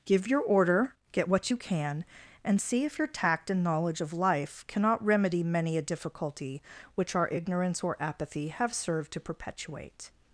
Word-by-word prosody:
Give 195 0 +4
your 275 +3 +4
order; 195 +5 +5 0.2
get - - +1
what 195 +6 +2
you 245 - +1
can; 160 - -3 0.4
and 200 -2 +3
see 245 +3 +1
if 300 +1 -3
your 310 - +2
tact 165 - +1
and 185 -2 +2
knowledge 165 0 0
of 165 0 -4
life 175 -5 0
cannot 220 +2 +2
remedy 195 -5 +4
many 165 -1 0
a - - +2
difficulty 150 -3 -6 0.3
which 190 -1 -1
our 170 -3 +3
ignorance 180 0 -1
or 175 -3 -1
apathy 150 0 -4
have 235 +9 -1
served 160 -8 -2
to - - -6
perpetuate." - - -11
175 Hz, 175 wpm, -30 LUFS, 160-200 Hz, 0.4 s, order